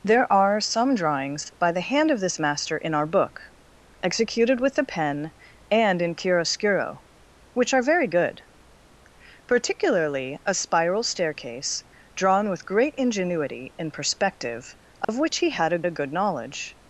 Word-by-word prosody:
There 230 Hz, +5 st, +4 dB
are 200 Hz, +1 st, +5 dB
some 235 Hz, +5 st, +2 dB
drawings 145 Hz, -, -2 dB
by 175 Hz, -1 st, +3 dB
the 180 Hz, 0 st, -3 dB
hand 295 Hz, -, +3 dB
of 275 Hz, -8 st, +1 dB
this 180 Hz, -3 st, -1 dB
master 145 Hz, +1 st, -1 dB
in 155 Hz, 0 st, -3 dB
our 150 Hz, 0 st, +2 dB
book, 155 Hz, -, -1 dB, 0.5 s
executed 230 Hz, +6 st, +2 dB
with 275 Hz, +1 st, +1 dB
the 300 Hz, -, +2 dB
pen 155 Hz, -, -4 dB, 0.4 s
and 205 Hz, -4 st, +4 dB
in 170 Hz, -1 st, -1 dB
chiaroscuro, 185 Hz, +3 st, +1 dB, 0.5 s
which 245 Hz, +1 st, +1 dB
are 260 Hz, -, +5 dB
very 315 Hz, +7 st, +3 dB
good; -, -, 0 dB, 1.0 s
particularly 160 Hz, -, 0 dB
a 200 Hz, -, +2 dB
spiral 175 Hz, +5 st, +1 dB
staircase, 145 Hz, -, -3 dB, 0.3 s
drawn 190 Hz, +2 st, +3 dB
with 185 Hz, -3 st, -5 dB
great 235 Hz, +10 st, +1 dB
ingenuity 180 Hz, -, -2 dB
in 160 Hz, -3 st, -6 dB
perspective, 140 Hz, -, -3 dB, 0.2 s
of 220 Hz, +4 st, -3 dB
which 320 Hz, +2 st, +1 dB
he 345 Hz, -2 st, +2 dB
had 170 Hz, -, 0 dB
a 175 Hz, 0 st, -1 dB
a 170 Hz, -3 st, -3 dB
good 145 Hz, -2 st, -4 dB
knowledge. 190 Hz, +2 st, -4 dB
185 Hz, 150 wpm, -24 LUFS, 155-235 Hz, 1.0 s, are